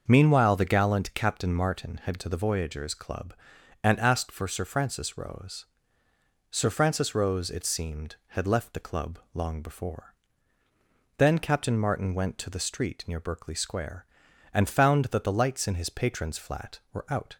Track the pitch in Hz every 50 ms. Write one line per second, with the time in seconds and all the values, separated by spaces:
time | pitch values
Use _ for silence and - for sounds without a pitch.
0 | _ - 120 135 147 151 147 135 117 107 101 95 98 90 107 101 101 101 104 101
1 | 95 - _ - - 107 - _ - 90 87 87 92 92 90 - - 85 82 80
2 | - - 90 90 - 87 90 85 104 107 104 98 85 73 - 73 71 78 - -
3 | - - - - - 87 - _ - - - - - - - _ - 107 107 107
4 | 113 123 127 - - - - - 98 92 - - 92 - - 139 139 131 - -
5 | - - - - - - - - 95 95 - - - _ _ _ _ _ _ _
6 | _ _ _ _ _ _ _ _ _ _ - - - 113 - - 151 160 156 -
7 | 143 - - 110 101 98 95 92 87 - - - - - - - 82 80 76 76
8 | 78 78 - _ _ _ - 98 87 98 107 117 - - - 80 - - - 82
9 | 73 82 87 - _ _ _ 90 82 82 80 78 76 - - - 90 90 80 -
10 | - - _ _ _ _ _ _ _ _ _ _ _ _ _ _ _ _ _ _
11 | _ _ _ - 135 151 165 160 - - 147 - - - 117 110 107 104 98 -
12 | 95 95 90 92 95 90 - - - 95 92 90 - - - - 131 87 - -
13 | - - 85 82 - 87 82 - - - 80 - - - - 95 76 - - 92
14 | _ _ _ _ _ _ _ _ _ - - 104 101 - - - 139 139 147 143
15 | 131 120 - 107 - 104 98 107 123 139 131 - - 107 95 87 85 - _ -
16 | - 123 - - 80 80 78 - - - 69 - - - - - _ _ - 101
17 | - - 147 110 - - -